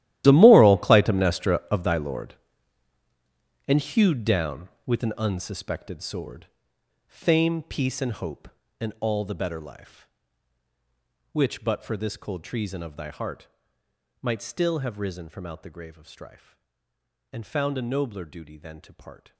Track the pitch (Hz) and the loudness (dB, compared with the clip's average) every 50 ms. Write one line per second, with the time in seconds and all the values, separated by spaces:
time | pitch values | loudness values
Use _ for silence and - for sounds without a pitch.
0 | _ _ _ _ - 139 139 156 196 240 233 151 113 104 98 95 - - 123 107 | _ _ _ _ 6 6 8 10 10 12 12 12 10 8 8 6 6 6 6 6
1 | 101 - 98 95 95 90 85 - - 98 87 - - - 107 95 87 98 85 80 | 6 4 0 2 2 0 0 0 0 0 0 0 0 -4 -4 -2 0 -2 -2 -2
2 | 73 71 65 57 55 58 - _ _ _ _ _ _ _ _ _ _ _ _ _ | -2 -6 -8 -8 -10 -12 -18 _ _ _ _ _ _ _ _ _ _ _ _ _
3 | _ _ _ _ _ _ _ _ _ _ _ _ _ - 139 147 - - - 226 | _ _ _ _ _ _ _ _ _ _ _ _ _ 0 0 0 0 0 2 2
4 | 208 190 151 123 104 110 101 90 80 76 67 69 90 - _ _ _ - 120 - | 2 2 2 0 0 0 0 2 0 -2 -6 -10 -14 -20 _ _ _ -4 -2 -2
5 | - 113 107 - 110 104 95 90 - - 98 - - - 85 - - - 90 76 | -2 -4 -4 -2 -2 -2 -2 -4 -6 -10 -12 -12 -8 -8 -8 -8 -8 -12 -12 -12
6 | - - - 92 80 62 62 - - _ _ _ _ _ _ _ _ _ _ _ | -10 -10 -10 -10 -10 -10 -14 -16 -20 _ _ _ _ _ _ _ _ _ _ _
7 | _ _ _ - - - 160 160 165 165 170 165 147 _ - - 131 131 - - | _ _ _ -4 0 2 2 2 2 0 -2 -4 -6 _ -6 -4 -4 -4 -2 -4
8 | 139 123 113 - 95 82 71 _ - - _ _ _ _ _ _ 117 110 - _ | -6 -6 -6 -6 -8 -10 -10 _ -18 -20 _ _ _ _ _ _ -10 -10 -8 _
9 | - 110 107 104 104 95 98 82 95 87 82 80 76 73 57 - - - - - | -4 -4 -2 -2 -4 -6 -6 -6 -6 -6 -6 -10 -12 -14 -18 -20 -20 -20 -20 -20
10 | _ _ _ _ _ _ _ _ _ _ _ _ _ _ _ _ _ _ _ _ | _ _ _ _ _ _ _ _ _ _ _ _ _ _ _ _ _ _ _ _
11 | _ _ _ _ _ _ _ 151 143 120 - - 107 110 107 - - - 113 98 | _ _ _ _ _ _ _ 0 0 0 -2 -6 -4 -4 -4 -4 -4 -8 -6 -6
12 | 107 104 - - - - 95 85 - - - 117 107 92 95 87 85 80 73 73 | -4 -8 -8 -8 -10 -8 -8 -8 -8 -8 -6 -6 -6 -6 -6 -10 -10 -10 -10 -12
13 | 76 76 - - 117 98 69 - - _ _ _ _ _ _ _ _ _ _ _ | -12 -12 -10 -10 -10 -10 -10 -12 -18 _ _ _ _ _ _ _ _ _ _ _
14 | _ _ _ _ - 123 117 113 - - - - 175 170 165 151 131 123 101 101 | _ _ _ _ -6 -6 -6 -6 -8 -14 -6 -4 -4 -2 -2 -4 -6 -6 -6 -6
15 | 101 98 85 90 85 78 - 101 92 85 80 - - 85 80 85 85 80 78 78 | -6 -6 -6 -8 -14 -14 -14 -12 -12 -12 -12 -12 -16 -18 -16 -16 -16 -16 -18 -20
16 | 76 - - - 73 57 - - _ _ _ _ _ _ _ _ _ _ _ _ | -20 -20 -20 -20 -20 -20 -20 -20 _ _ _ _ _ _ _ _ _ _ _ _
17 | _ _ _ _ _ _ - 117 110 - - 151 143 143 143 131 120 117 131 143 | _ _ _ _ _ _ -14 -14 -14 -6 -6 -4 -4 -2 -4 -4 -4 -4 -2 -4
18 | 143 123 101 98 87 76 76 85 80 73 76 76 76 80 80 78 - - - - | -4 -4 -6 -12 -12 -12 -12 -16 -16 -16 -18 -16 -16 -16 -16 -16 -18 -20 -20 -20
19 | - - 64 - _ _ _ | -20 -20 -20 -20 _ _ _